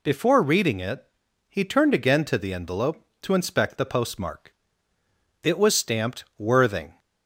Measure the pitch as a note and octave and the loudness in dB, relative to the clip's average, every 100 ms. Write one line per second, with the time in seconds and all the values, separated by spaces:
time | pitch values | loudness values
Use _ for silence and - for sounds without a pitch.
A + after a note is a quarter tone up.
0 | - C#3 A#3 C4+ C#3+ F3 F3 F#2+ F#2 C3 | -2 0 4 4 4 2 0 -2 -6 -8
1 | _ _ _ _ _ - F#3+ C#4 D4+ F#3+ | _ _ _ _ _ -6 -2 2 2 2
2 | B2+ D3 D3+ A#2 G2 F2+ E2+ F2+ C3+ - | 2 2 0 -4 -4 -6 -6 -4 -4 -6
3 | _ _ - F#3+ F3 - G#2+ - B2+ B2+ | _ _ -2 -2 0 -2 -2 -4 -4 -2
4 | A#2 - E2+ D2 - _ _ _ _ _ | -4 -6 -10 -10 -20 _ _ _ _ _
5 | _ _ _ _ D#3 E3+ G#3 - - A2+ | _ _ _ _ -4 2 2 0 -2 -2
6 | A2+ - - _ G#2+ C3 B2 G2 D2+ _ | -2 -6 -20 _ 2 4 4 0 -10 _
7 | _ _ | _ _